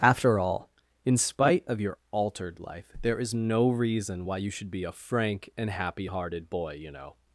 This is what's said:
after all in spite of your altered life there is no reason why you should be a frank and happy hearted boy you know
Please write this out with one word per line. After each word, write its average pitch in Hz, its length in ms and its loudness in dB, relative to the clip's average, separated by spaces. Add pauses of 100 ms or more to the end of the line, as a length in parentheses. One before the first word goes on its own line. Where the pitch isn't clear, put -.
after 120 380 6
all 92 300 -2 (360)
in 127 120 6
spite 147 500 4
of 113 120 -2
your 101 180 -2 (120)
altered 95 500 -4
life 87 260 -12 (180)
there 117 160 0
is 117 140 -2
no 113 360 4
reason 113 560 0
why 95 140 -4
you 98 120 -2
should 104 220 -8
be 92 140 -4
a 82 80 -6
frank 107 640 -2
and 110 120 -2
happy 90 360 -4
hearted 87 460 -6
boy 82 240 -4
you 76 180 -14
know 69 240 -16 (180)